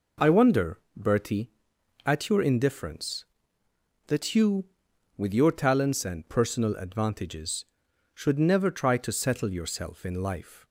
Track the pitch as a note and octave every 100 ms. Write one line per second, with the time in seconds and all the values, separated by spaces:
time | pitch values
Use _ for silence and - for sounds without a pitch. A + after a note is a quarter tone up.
0 | _ - D3+ F3+ B3 C#3 E2+ - _ -
1 | G2+ G#2 - G#2 A2+ _ _ _ _ _
2 | - D3 - G#3 C#3+ A#2+ C3+ - D#2+ -
3 | - - _ _ _ _ _ _ _ _
4 | _ D3 - A3 G#3+ G3 F#3 _ _ _
5 | _ - G2+ G#2+ D#3 D#3+ C#3 C3+ C#3 C3+
6 | F#2+ E2+ - - A#2 - A2 G#2 F2+ G#2
7 | G#2+ G#2 F#2 D#2+ D#2+ - - _ _ _
8 | _ - D3+ C#3+ D#3+ F#3+ F#3+ - C3 B2
9 | - - C3+ A#2+ G#2+ F2+ D#2+ - E2 E2
10 | F#2 F#2 F#2+ F2+ - - _